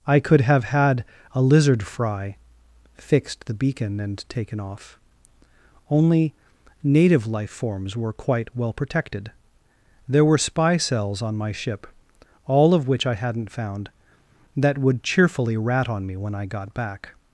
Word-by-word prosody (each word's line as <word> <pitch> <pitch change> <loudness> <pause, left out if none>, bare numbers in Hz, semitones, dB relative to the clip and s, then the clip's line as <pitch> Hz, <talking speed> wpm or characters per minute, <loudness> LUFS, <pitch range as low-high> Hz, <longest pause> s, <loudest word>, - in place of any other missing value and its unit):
I 140 +1 +6
could 155 +1 +5
have 135 -1 +4
had 140 -1 +2 0.3
a 130 - +1
lizard 135 -4 +5
fry, 100 -1 -6 0.6
fixed - - -1
the - - -6
beacon 115 -4 -3
and 100 -1 -7
taken 110 -3 -7
off. 100 -1 -12 0.9
Only 160 0 +4 0.5
"native 150 -3 +5
life 105 -2 -5
forms" 100 -3 -7
were 110 -2 -4
quite 115 -1 -2
well 120 -2 -3
protected. 120 - -5 0.8
There 145 +3 +5
were 155 0 +5
spy 165 +5 +2
cells 105 - -2
on 110 -2 -4
my 105 0 -4
ship, - - -7 0.6
all 145 +6 +6
of 160 -8 +2
which 130 -2 +1
I 125 -2 0
hadn't 115 -2 -5
found, 100 -3 -8 0.7
that 140 0 +2
would 130 -3 +1
cheerfully 150 -12 +2
rat 125 +3 0
on 105 -4 -5
me 95 -1 -8
when 105 +2 -7
I 100 0 -7
got 100 +1 -10
back. 100 -5 -9
120 Hz, 150 wpm, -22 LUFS, 105-140 Hz, 0.9 s, I